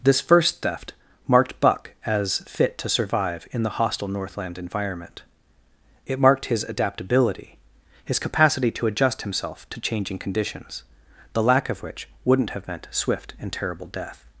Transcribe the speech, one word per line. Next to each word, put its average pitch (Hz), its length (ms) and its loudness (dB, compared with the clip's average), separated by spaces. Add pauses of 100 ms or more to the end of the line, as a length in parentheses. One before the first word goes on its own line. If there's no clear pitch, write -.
This 135 160 6
first - 420 4
theft - 320 -6 (340)
marked 127 320 4
Buck - 320 2 (140)
as 104 420 -2
fit - 320 0
to 117 100 -6
survive 98 600 -2
in 120 100 -2
the 110 80 0
hostile 104 380 -2
Northland 95 500 -6
environment. 90 640 -6 (880)
It 131 120 -4
marked 135 260 6
his 113 180 -2
adaptability, 107 960 -2 (440)
his - 140 -4
capacity 135 540 2
to 117 160 -2
adjust 120 340 0
himself - 480 -8
to - 100 -10
changing 101 380 -4
conditions, - 680 -4 (500)
the 113 100 2
lack 127 260 4
of 107 140 -6
which - 260 -10 (160)
wouldn't 127 260 4
have 98 160 -8
meant 87 220 -8
swift - 500 -2
and 101 140 -6
terrible 87 340 -6
death. - 380 -10 (160)